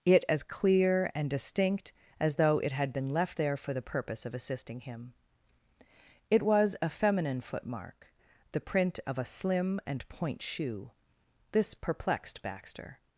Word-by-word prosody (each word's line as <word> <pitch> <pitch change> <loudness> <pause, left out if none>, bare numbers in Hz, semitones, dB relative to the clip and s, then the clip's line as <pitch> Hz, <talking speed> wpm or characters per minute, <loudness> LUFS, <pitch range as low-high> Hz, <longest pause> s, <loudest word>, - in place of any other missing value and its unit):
It 180 0 +8
as 155 -3 +2
clear 185 -1 +3
and 150 -1 -2
distinct 190 +7 +1 0.3
as 155 -2 +2
though 155 -1 +5
it 145 - -2
had 135 -1 -2
been 135 +1 -3
left 175 +3 -1
there 145 -3 0
for 140 0 -6
the 130 - -4
purpose 120 -4 -2
of 120 - -8
assisting 125 -1 -3
him. 120 -1 -12 1.2
It 220 0 +6
was 210 -1 +4
a 165 - +2
feminine 165 -7 +1
footmark, 125 - -10 0.4
the - - -1
print 185 -2 0
of 135 -1 -4
a 130 - -1
slim 190 +6 +1
and 135 -4 -6
point 165 -8 -6
shoe. 120 - -4 0.6
This 215 0 +3
perplexed - - -3
Baxter. - - -10
155 Hz, 155 wpm, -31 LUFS, 135-185 Hz, 1.2 s, It